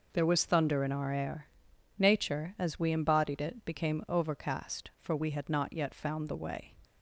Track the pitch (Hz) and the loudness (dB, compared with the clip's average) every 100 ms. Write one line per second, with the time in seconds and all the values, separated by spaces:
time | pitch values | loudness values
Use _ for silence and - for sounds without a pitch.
0 | _ 175 165 170 - 170 156 143 139 139 | _ 0 2 2 4 4 4 2 0 -2
1 | 139 139 139 147 - - - - _ - | -2 -2 -2 -6 -12 -20 -20 -20 _ 2
2 | 196 214 - 147 160 - 175 - 165 160 | 4 4 0 -2 -4 -4 -4 0 0 2
3 | 156 156 151 143 151 240 - 156 156 156 | 4 4 4 -2 -6 -6 -8 -2 -2 -2
4 | - 175 160 147 - 135 - - - _ | 0 0 0 -2 -4 -4 -6 -12 -12 _
5 | - 151 156 147 - 147 143 165 139 - | -4 -2 -2 -2 -2 -2 -2 -4 -6 -4
6 | 143 156 151 156 160 - - - - _ | -4 -4 -4 -4 -6 -8 -10 -20 -20 _